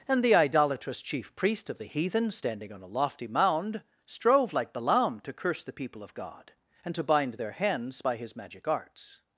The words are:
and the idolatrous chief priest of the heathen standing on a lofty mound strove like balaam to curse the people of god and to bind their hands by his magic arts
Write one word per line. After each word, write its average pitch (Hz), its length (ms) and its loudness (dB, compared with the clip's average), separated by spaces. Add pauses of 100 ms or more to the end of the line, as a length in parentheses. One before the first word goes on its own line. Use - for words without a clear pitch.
and 262 160 2
the 233 120 8
idolatrous 147 640 4
chief - 340 -6
priest 208 340 0
of - 80 -6
the 107 80 -10
heathen 190 460 0
standing 107 400 -4
on 98 100 -14
a 92 60 -16
lofty 123 400 -2
mound 175 560 0 (220)
strove 240 480 4
like 127 200 -2
balaam 139 480 2
to 135 120 -10
curse - 300 -2
the - 100 -10
people 117 300 -10
of 98 100 -18
god - 400 -12 (300)
and 170 120 -6
to 165 80 -2
bind 139 320 2
their 110 160 -4
hands 131 500 -2
by 123 180 -2
his 113 200 -10
magic 98 300 -12
arts - 540 -6 (160)